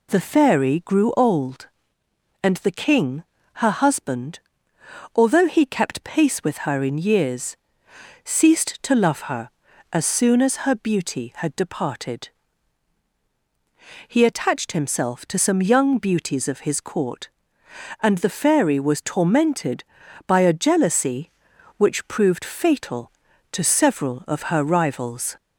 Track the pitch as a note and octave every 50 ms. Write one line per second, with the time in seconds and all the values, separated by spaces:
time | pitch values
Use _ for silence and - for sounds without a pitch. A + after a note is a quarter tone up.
0 | _ _ - F#3+ - - - D4+ D4 C4+ G3 C#3 C3+ C3 C#3 E3+ _ - G3 G3
1 | G#3 A#3 - - B3+ A#3+ F#3 D3+ C3 B2+ C3 _ - - _ _ _ _ _ _
2 | _ _ _ _ _ _ _ _ - F#3+ F#3 - - G3 - - - - D4+ C4
3 | E3 B2+ C3 D3+ - _ _ _ _ _ _ - A#3+ A3 F3+ - C#4 C#4+ C4+ -
4 | _ - B2+ B2 B2 C3+ - - _ _ _ _ _ _ _ _ - - - -
5 | - - _ - A3+ A3 B3 E4+ F#4 D#4 - E4 D4 - - - - - - -
6 | _ - - - D#4 C4 - - - D#3 - - - D#3 C#3+ C3+ C3+ C3+ C#3+ D3+
7 | E3+ G#3 A3 G3+ D#3 B2+ B2+ B2 - - - _ _ _ _ _ _ _ - -
8 | - - - _ _ - - - - D#4+ D#4+ - - - - - - - C4+ A#3+
9 | G3 E3 C#3+ - - - C3+ A#2 A2+ - _ _ _ _ _ - _ _ - E3
10 | D3 - - - B3 A#3+ A#3+ B3 C4 C4+ - - - C4+ C4 A3 - A3 G#3+ G3
11 | F3 - - C3 A#2 A#2 _ - - D#3+ - - F#3+ - - - F#3+ D3 A#2 -
12 | - C3 A#2+ A2+ - - _ _ _ _ _ _ _ _ _ _ _ _ _ _
13 | _ _ _ _ _ _ _ _ _ _ _ _ _ _ _ _ _ - - -
14 | - _ - A#3+ A#3 A#3 - - - G4 E4 - - - - E3 C#3+ - - -
15 | C#3 A#2+ A#2+ - - - - F#3 - - G3 F#3+ F#3+ F#3 A#3+ C4 C#4 C#4 C#4 A3+
16 | - G3 F3+ D#3+ _ - C#3+ C3 - - C3 - - D#3 C#3+ - _ - - E3+
17 | C#3 A#2+ - _ - - _ _ _ _ _ _ _ _ - - - - - _
18 | - G#3+ G3+ F3 - F#3 - - - - G#3 D4 G#3+ D#3 C#3+ C#3 C#3 D3 D3 -
19 | _ - - F#3+ F3 E3+ G#3+ C#4+ D#4+ D#4+ C4+ - - C3+ B2 B2+ - _ _ _
20 | - - - - - - F#3 F#3 F#3 F3+ E3 E3+ - D4 E4+ E4+ C4+ F3 - -
21 | - C#3 B2 B2+ D#3+ _ _ _ _ _ _ _ _ - _ _ G#3 G#3 F#3+ -
22 | - _ - - G#3 F#3 F3 - - - - - - E4+ D4 - - - B2 A#2+
23 | A#2 _ _ _ _ _ _ _ _ _ - - E3+ - - - D#4 C#4+ - -
24 | D3+ C3 B2 B2+ - - D#3 - - - F3 D#3 C#3+ D3 F3 F3 E3 D3 - -
25 | B2 A#2+ A#2 A#2+ - - - _ _ _ _